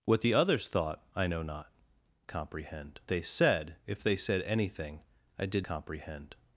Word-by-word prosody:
What 110 0 +5
the 120 -1 +4
others - - +5
thought 80 0 -1
I 95 -1 +2
know 85 -2 -2
not; 75 -1 -9 0.6
comprehend 75 -2 -9
they - - 0
said, 80 +2 +4
if 100 0 -6
they 100 -2 +3
said 95 -1 +2
anything, 95 -8 -2 0.3
I 95 - -1
did 95 -1 -1
comprehend. 75 -3 -9
85 Hz, 155 wpm, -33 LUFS, 75-100 Hz, 0.6 s, What